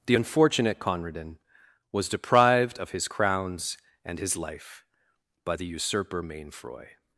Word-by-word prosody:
The 125 - +5
unfortunate 125 -1 +3
Conradin 80 -2 -6 0.5
was 100 -3 -2
deprived 125 +1 +5
of - - -9
his 95 -1 -3
crowns 95 -4 -2 0.3
and 85 0 -9
his 95 -2 -1
life 80 -2 -12 0.6
by - - -3
the 90 - -9
usurper 90 +2 -3
Mainfroy. 75 -3 -13
95 Hz, 125 wpm, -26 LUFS, 85-115 Hz, 0.6 s, The